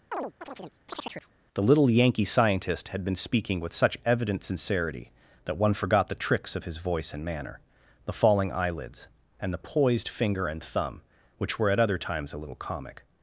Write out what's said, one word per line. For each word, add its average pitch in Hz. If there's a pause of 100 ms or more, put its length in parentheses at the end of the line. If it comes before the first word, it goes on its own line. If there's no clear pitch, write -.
(1500)
The 101
little 139
Yankee 117
scientist 95
had 98
been 92
speaking 98
with 82
such -
evident 117
sincerity 82 (360)
that 80
one 104
forgot 98
the -
tricks -
of 90
his 82
voice 85
and 76
manner, 71 (460)
the -
falling 101
eyelids, 82 (300)
and 95
the 85
poised 127
finger 98
and 78
thumb, 71 (380)
which -
were 104
at 104
other 104
times 78
a 80
little 76
comic. 65 (160)